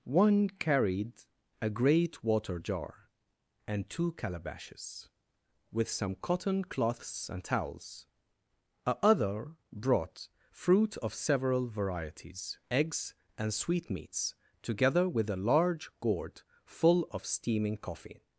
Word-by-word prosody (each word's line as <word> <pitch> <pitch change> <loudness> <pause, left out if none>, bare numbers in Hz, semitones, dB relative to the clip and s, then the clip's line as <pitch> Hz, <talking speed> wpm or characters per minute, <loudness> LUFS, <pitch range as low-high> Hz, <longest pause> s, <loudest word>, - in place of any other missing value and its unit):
One 205 - +5
carried 120 - +1 0.5
a 110 - +1
great 145 +10 +3
water 110 -5 +1
jar 85 - -6 0.6
and 105 -2 -3
two 170 0 -1
calabashes, 90 - -8 0.6
with 115 0 0
some 95 -3 -2
cotton 190 +2 0
cloths 115 -7 -2
and 95 -3 -8
towels; - - -4 0.8
a - - +2
other 150 - +3 0.2
brought 115 -5 0 0.2
fruit 205 +4 +4
of 110 -3 -4
several 130 -3 +1
varieties, 90 -4 -5
eggs, 150 +5 +1 0.2
and 110 -1 -1
sweetmeats, 115 - -2 0.3
together 130 - +3
with 110 - 0
a 100 - -1
large 155 - +2
gourd 110 -6 -2 0.2
full 170 0 +4
of - - -6
steaming 105 -2 0
coffee. 105 - -11
120 Hz, 110 wpm, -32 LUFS, 105-170 Hz, 0.8 s, One